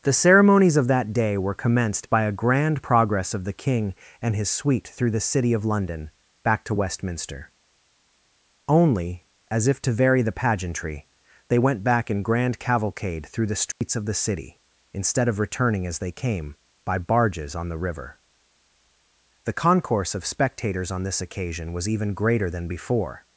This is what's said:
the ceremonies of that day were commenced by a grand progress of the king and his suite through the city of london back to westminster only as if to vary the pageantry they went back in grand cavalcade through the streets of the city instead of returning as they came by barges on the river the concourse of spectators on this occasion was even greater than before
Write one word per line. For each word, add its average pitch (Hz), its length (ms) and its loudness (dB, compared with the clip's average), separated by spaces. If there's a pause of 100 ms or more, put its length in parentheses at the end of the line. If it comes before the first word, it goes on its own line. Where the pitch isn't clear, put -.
the 139 100 2
ceremonies 190 640 6
of 127 100 2
that 120 260 0
day 107 240 0
were 98 160 -2
commenced 117 560 0
by 113 140 2
a 107 80 0
grand 135 520 0
progress 107 520 2
of 98 100 -4
the 98 80 -4
king 107 440 -2 (260)
and 117 120 0
his 101 160 -2
suite - 380 0
through 120 240 0
the 107 80 0
city 120 320 0
of 107 140 0
london 85 460 -4 (300)
back 110 220 0
to - 100 -4
westminster 90 800 -4 (1160)
only 113 580 2 (240)
as 113 160 0
if 135 160 2
to 127 100 0
vary 127 300 4
the 110 100 0
pageantry 87 760 -4 (400)
they 120 100 4
went 123 240 2
back 120 300 0
in 101 100 0
grand 117 380 0
cavalcade 104 640 -2
through 113 220 -2
the 101 80 -2
streets - 400 -6
of 107 100 -4
the 107 80 -2
city - 460 -6 (340)
instead 117 340 0
of 104 120 -2
returning 107 440 0
as 87 140 -6
they 90 140 -4
came 85 420 -4 (300)
by 95 160 -2
barges 90 560 0
on 85 120 -6
the 82 100 -6
river 80 420 -8 (1300)
the 113 80 -4
concourse 156 600 0
of 95 100 -6
spectators 95 680 -4
on 92 100 -4
this 95 180 -4
occasion 85 520 -8
was 87 160 -4
even 104 260 -2
greater 104 380 0
than 85 160 -6
before 87 560 -4 (120)